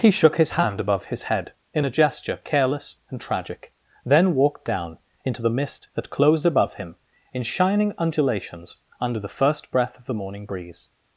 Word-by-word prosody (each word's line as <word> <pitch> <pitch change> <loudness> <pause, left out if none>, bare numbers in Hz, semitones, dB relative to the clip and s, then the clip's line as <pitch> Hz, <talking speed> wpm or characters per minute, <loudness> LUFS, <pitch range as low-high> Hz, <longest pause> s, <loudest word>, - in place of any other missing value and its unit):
He 225 - +9
shook 160 -5 +5
his 160 -3 +4
hand 100 -3 +1
above 100 -2 0
his - - -3
head - - -2 0.2
in 150 -2 +1
a 140 - 0
gesture 150 +2 +1
careless 140 -1 +1
and - - -7
tragic, - - -6 0.3
then 160 +5 +5
walked 145 +2 +2
down 85 -8 -4 0.3
into 120 -3 -3
the 115 - +3
mist 135 +4 -3
that - - -5
closed 155 +3 +4
above 170 -5 +3
him 85 -4 -10 0.4
in 125 - -3
shining 195 - +2
undulations 130 - -1 0.2
under 120 -2 -1
the 100 -1 -6
first 145 +4 0
breath 125 -1 0
of 125 - -25
the 130 - -3
morning 100 0 -7
breeze. 90 -3 -9
130 Hz, 185 wpm, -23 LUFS, 105-150 Hz, 0.4 s, He